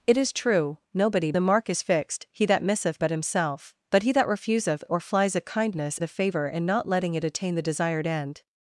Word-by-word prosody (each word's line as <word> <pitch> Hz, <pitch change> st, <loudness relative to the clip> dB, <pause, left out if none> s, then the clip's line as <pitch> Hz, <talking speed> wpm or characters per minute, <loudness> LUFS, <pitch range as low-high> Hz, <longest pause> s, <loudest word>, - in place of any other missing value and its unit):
It 235 Hz, +2 st, +7 dB
is 270 Hz, -1 st, +2 dB
true, 160 Hz, -10 st, +1 dB
nobody 190 Hz, -5 st, +2 dB
the 180 Hz, -, +2 dB
mark 200 Hz, +4 st, +3 dB
is 180 Hz, -, +1 dB
fixed, 165 Hz, -6 st, -1 dB
he 215 Hz, -, +1 dB
that 200 Hz, -3 st, +3 dB
misseth 185 Hz, -4 st, -1 dB
but 160 Hz, -1 st, 0 dB
himself; 160 Hz, -2 st, -2 dB
but 195 Hz, 0 st, +5 dB
he 260 Hz, +3 st, +2 dB
that 270 Hz, -2 st, +4 dB
refuseth 210 Hz, -6 st, -1 dB
or 175 Hz, +1 st, 0 dB
flies 195 Hz, +1 st, +1 dB
a 180 Hz, -, +1 dB
kindness 165 Hz, -8 st, -3 dB
the 170 Hz, -, -2 dB
favor 170 Hz, -5 st, -1 dB
in 165 Hz, +3 st, -3 dB
not 200 Hz, +3 st, 0 dB
letting 185 Hz, -2 st, 0 dB
it 160 Hz, 0 st, -3 dB
attain 175 Hz, +3 st, -2 dB
the 165 Hz, -, 0 dB
desired 160 Hz, 0 st, -1 dB
end. 150 Hz, -3 st, -4 dB
180 Hz, 215 wpm, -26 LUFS, 160-200 Hz, -, It